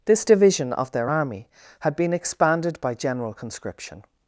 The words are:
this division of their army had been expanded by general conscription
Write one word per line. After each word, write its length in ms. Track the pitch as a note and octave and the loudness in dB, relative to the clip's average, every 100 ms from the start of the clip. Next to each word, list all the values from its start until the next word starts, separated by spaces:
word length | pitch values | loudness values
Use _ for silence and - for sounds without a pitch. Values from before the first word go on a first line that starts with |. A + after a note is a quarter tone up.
this 200 | - A3 | 2 0
division 500 | - G3+ G3 F#3 C3 | 4 6 6 4 -4
of 180 | - C3 | -4 -4
their 200 | B2+ A#2+ | -2 -2
army 400 | D#3 C#3+ G2+ - _ - _ | -2 -4 -8 -16 _ -20 _
had 160 | D#3 D3 | -4 0
been 160 | E3+ | -2
expanded 680 | E3+ - - D#3+ E3 E3+ D#3+ | -2 -6 0 2 2 -2 -4
by 140 | B2+ | -6
general 380 | A#2 C3+ B2 A2+ | -4 -6 -4 -6
conscription 720 | G#2 A#2 - - - - E2 _ _ | -8 -14 -10 -12 -12 -18 -18 _ _